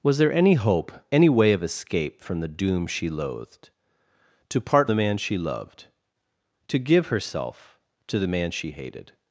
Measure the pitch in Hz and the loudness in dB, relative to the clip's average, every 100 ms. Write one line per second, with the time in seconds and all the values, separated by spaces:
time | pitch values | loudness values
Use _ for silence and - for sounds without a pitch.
0 | 143 139 151 160 190 160 107 87 - - | 0 2 2 4 4 4 4 0 -2 -16
1 | _ 147 165 117 107 98 85 - - 90 | _ 4 6 6 4 4 -2 -8 -6 -4
2 | 76 _ - 87 82 78 95 90 85 - | -4 _ -8 -6 -6 -4 -2 -2 -4 -6
3 | 82 76 69 58 57 _ - _ _ _ | -6 -6 -8 -8 -14 _ -20 _ _ _
4 | _ _ _ _ _ 127 - 143 135 107 | _ _ _ _ _ -6 2 2 4 0
5 | 104 101 - 98 80 58 50 - - _ | 0 -2 -4 -4 -4 -6 -10 -20 -20 _
6 | _ _ _ _ _ _ - 135 127 170 | _ _ _ _ _ _ -6 -4 2 2
7 | 170 107 - 80 62 - - _ _ _ | 2 -6 -4 -8 -8 -12 -20 _ _ _
8 | - 107 95 90 85 - 78 71 64 60 | -6 -4 -2 -2 -4 -6 -12 -12 -14 -14
9 | 50 _ _ | -20 _ _